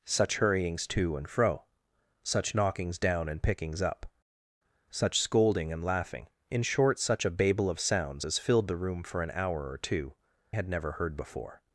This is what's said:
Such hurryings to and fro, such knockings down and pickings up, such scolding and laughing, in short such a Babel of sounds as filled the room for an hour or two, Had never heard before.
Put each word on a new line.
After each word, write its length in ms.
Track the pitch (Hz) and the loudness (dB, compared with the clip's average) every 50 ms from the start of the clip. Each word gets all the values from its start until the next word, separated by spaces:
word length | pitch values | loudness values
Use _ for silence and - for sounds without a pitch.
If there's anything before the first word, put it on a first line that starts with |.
| _ | _
Such 320 | - - - 104 - - | -2 2 2 2 2 4
hurryings 500 | - 113 104 95 95 90 87 85 82 - | 2 4 4 4 4 2 0 -2 -4 -6
to 280 | - - 110 92 82 78 | -2 0 0 2 2 0
and 120 | 69 73 | -4 -6
fro, 360 | - - - 120 104 76 - - _ _ _ _ _ _ _ _ _ _ _ _ | -4 2 2 2 2 2 -2 -8 _ _ _ _ _ _ _ _ _ _ _ _
such 320 | - - 107 - - - | -2 -2 0 -2 0 0
knockings 420 | 107 101 95 - - 90 87 85 | 2 2 2 0 -2 -6 -6 -2
down 320 | - - 92 90 85 82 78 | 0 2 2 2 2 -2 -4
and 120 | 76 80 | -4 0
pickings 400 | - - 98 - 80 80 78 - | 0 0 0 0 -4 -6 -4 -2
up, 260 | 92 82 - _ - - _ _ _ _ _ _ _ _ _ _ _ _ _ _ _ _ | -2 -2 -2 _ -12 -14 _ _ _ _ _ _ _ _ _ _ _ _ _ _ _ _
such 300 | - - 117 98 - - | -4 -2 -2 0 2 0
scolding 520 | - - - 113 110 110 101 92 80 80 | -2 2 4 4 6 6 4 2 0 -2
and 120 | 82 82 85 | -4 -4 -2
laughing, 440 | 90 92 92 90 - - 60 - - _ _ _ _ | 0 0 -2 -2 -4 -8 -12 -12 -14 _ _ _ _
in 140 | 127 120 120 | -4 -2 -2
short 360 | - - - 135 135 127 - | 0 2 4 4 4 2 0
such 240 | - - 113 - - | 0 0 0 0 0
a 80 | 95 | -2
Babel 380 | 85 92 98 98 98 107 101 95 | 2 4 4 4 4 4 2 0
of 100 | 85 - | 0 0
sounds 460 | - - 110 95 78 69 69 71 - | 0 0 2 0 0 -2 -6 -6 -6
as 160 | - - - | -4 -4 -2
filled 280 | - - 120 117 107 | 2 4 4 4 4
the 100 | 90 87 | 2 -2
room 260 | 85 92 92 90 87 85 | -2 -2 -2 -2 -4 -6
for 180 | - - 90 | -4 -4 -4
an 100 | 85 80 | -4 -2
hour 380 | - 87 95 92 85 76 71 67 | -4 -4 -2 -2 -2 -4 -4 -6
or 80 | 67 | -8
two, 360 | 69 - - 101 82 71 65 - _ _ _ _ _ _ _ | -8 -4 -2 -2 -2 -2 -6 -10 _ _ _ _ _ _ _
Had 160 | - 110 92 | -6 -4 -4
never 240 | 92 90 85 78 76 | -2 -4 -2 -2 -4
heard 240 | 71 - 87 82 76 | -2 -2 -4 -4 -2
before. 460 | 71 71 - - 64 55 50 - - _ _ | -6 -8 -8 -8 -8 -8 -8 -14 -18 _ _